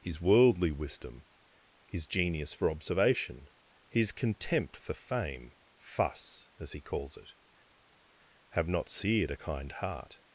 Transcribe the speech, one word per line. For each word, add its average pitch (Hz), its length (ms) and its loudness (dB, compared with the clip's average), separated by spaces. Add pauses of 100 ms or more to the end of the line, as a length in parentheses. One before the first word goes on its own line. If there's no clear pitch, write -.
His 80 180 -6
worldly 92 520 8
wisdom, 69 540 -8 (600)
his 82 220 -4
genius 85 460 -2
for 85 180 2
observation, 87 760 0 (420)
his 113 220 2
contempt - 640 -2
for - 200 -8
fame 69 580 -6 (220)
("fuss," - 840 -4
as - 140 -10
he 78 100 -8
calls 71 360 -6
it) - 160 -18 (1200)
have 82 160 0
not 87 200 0
seared 98 440 0
a 71 60 -4
kind 69 360 -6
heart. - 520 -8 (120)